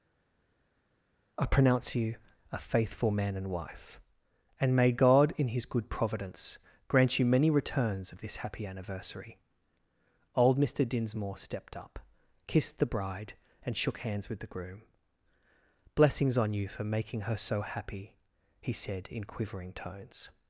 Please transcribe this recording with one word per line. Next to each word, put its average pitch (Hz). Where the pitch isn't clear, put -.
"I 135
pronounce 127
you 113
a -
faithful -
man 101
and 95
wife: -
and 127
may 123
God, 131
in 135
his 120
good 117
providence, 104
grant 131
you 127
many 131
returns 117
of -
this -
happy 107
anniversary." 95
Old 127
Mister 139
Dinsmore 107
stepped -
up, -
kissed -
the 139
bride 98
and 117
shook -
hands 104
with 107
the -
groom. 92
"Blessings 139
on 107
you 101
for -
making 107
her 113
so -
happy," -
he 123
said 95
in 107
quivering 92
tones. -